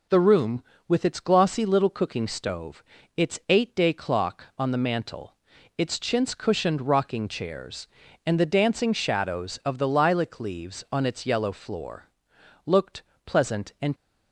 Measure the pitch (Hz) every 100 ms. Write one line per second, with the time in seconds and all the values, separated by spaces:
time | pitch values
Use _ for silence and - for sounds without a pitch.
0 | _ 190 185 202 110 123 _ _ - 170
1 | 175 - - 180 190 - 214 190 190 -
2 | 175 123 113 - 104 85 82 - _ -
3 | _ - 165 - - 196 233 - 170 156
4 | - 117 90 - - - 131 127 123 117
5 | 107 65 - _ _ - _ - 175 -
6 | - 240 254 - - 208 175 151 131 139
7 | 131 117 107 - 90 71 65 - - _
8 | - _ - 165 165 196 220 - 233 220
9 | - 104 92 90 92 - 139 127 135 143
10 | 156 180 156 - 110 87 85 - - 139
11 | 131 - 127 113 107 95 - 90 65 57
12 | _ _ _ _ - _ - 190 - -
13 | _ _ - 165 131 107 101 _ 147 143
14 | _ _ _